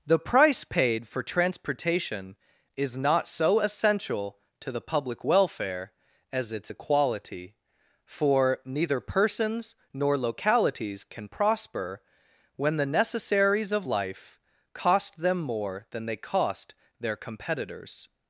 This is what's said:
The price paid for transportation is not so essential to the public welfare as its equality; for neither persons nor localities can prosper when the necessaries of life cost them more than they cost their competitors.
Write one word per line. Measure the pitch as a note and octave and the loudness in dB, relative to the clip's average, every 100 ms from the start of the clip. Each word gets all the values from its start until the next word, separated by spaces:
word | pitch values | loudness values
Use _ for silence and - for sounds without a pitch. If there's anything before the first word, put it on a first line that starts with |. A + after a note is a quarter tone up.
The | - D#3+ | 4 2
price | - B3 D4+ - | 4 6 6 4
paid | - F3 B2+ A2+ A#2 | 0 2 2 2 -2
for | C3 | -6
transportation | - F3 F3 F#3 - C3 E3+ E3+ - G2+ F#2+ G2 _ _ _ | -2 0 0 -2 -6 -2 0 0 -2 -6 -8 -16 _ _ _
is | - C#3 B2+ | -4 -4 0
not | C#3 D#3+ - | 2 2 2
so | - E3 G#3 | 2 4 4
essential | G3+ - G#3 G#3 - A2 G2+ _ _ _ | 2 2 2 2 -2 -4 -4 _ _ _
to | - | -8
the | A#2 | -8
public | - D#3 C3 A#2 | -2 -2 -2 -4
welfare | B2+ F#3 F#3 - G2 F#2 F#2+ _ _ _ _ | 4 4 4 0 -4 -4 -8 _ _ _ _
as | C3 A2 | -4 -4
its | A2 - | -6 -6
equality; | G2+ - D3 C#3 G#2+ - F#2 F#2 _ _ _ _ _ | -10 0 2 2 0 -6 -10 -12 _ _ _ _ _
for | _ - D3 C3+ C3 B2+ | _ -2 2 4 2 0
neither | C3 C3+ D#3+ C3+ | -4 -4 0 -2
persons | - F#3+ G#3 - G#3+ A3+ - - _ | -2 0 2 2 -2 -2 -8 -14 _
nor | C3+ C#3+ C#3+ | -2 0 2
localities | A#2+ - G#3 A#3 F3 - G#2+ G2+ | 0 0 2 4 2 0 -6 -6
can | - - G#2 | -10 -12 -14
prosper | - G#2 A2+ - G#2+ F#2 F#2+ _ _ _ _ _ | 0 0 2 -2 -4 -6 -8 _ _ _ _ _
when | - D3 D#3 | -2 0 0
the | C#3 | 0
necessaries | D#3 A3+ A#3 - G3+ G3 G#3 G3+ | 2 0 0 2 2 2 2 -2
of | G#3+ E3+ | -4 0
life | G#2+ F#2+ F#2+ - - _ _ _ | -2 -2 -8 -16 -20 _ _ _
cost | - F3+ F#3+ - - | -2 2 2 2 -2
them | F3 F#3 | -2 0
more | D3 A2 G2+ F#2+ - | -2 -2 -2 -6 -8
than | A#2 A2+ | -8 -6
they | A2 | -8
cost | - G3 A#2+ F#2+ - - _ _ | -2 0 0 -2 -8 -14 _ _
their | A2+ G#2+ | -6 -6
competitors. | - A2 - D3+ G2 F2 F2 - - _ | -8 -10 -6 -4 -4 -10 -12 -14 -16 _